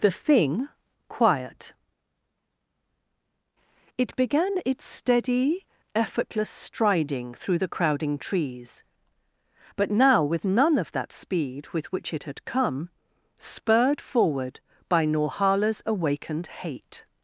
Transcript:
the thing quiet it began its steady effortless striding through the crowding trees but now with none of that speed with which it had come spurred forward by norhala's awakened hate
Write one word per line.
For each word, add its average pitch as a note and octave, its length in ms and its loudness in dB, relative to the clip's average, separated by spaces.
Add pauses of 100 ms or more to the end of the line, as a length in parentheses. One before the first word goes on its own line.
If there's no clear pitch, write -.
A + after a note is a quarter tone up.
the G3+ 100 4
thing G#3 560 2 (400)
quiet C#3 640 0 (2250)
it - 180 -2
began D4 360 2 (140)
its C4 180 -2
steady B3+ 840 0 (260)
effortless G#3+ 560 -2
striding D3 840 -2
through F3 260 -2
the F3+ 80 -2
crowding D3 500 0
trees C3 680 -6 (920)
but G3+ 140 0
now A3 340 6
with D#3+ 200 0
none B3 340 4
of E3+ 140 -2
that C3 200 -4
speed C#3+ 580 -6
with D#3+ 220 -4
which - 200 -4
it D#3 120 -6
had - 220 -12
come F3 440 -2 (480)
spurred B3 640 0
forward C#3+ 580 0 (280)
by E3 180 4
norhala's G3 800 0
awakened E3 600 -2
hate - 580 -10 (180)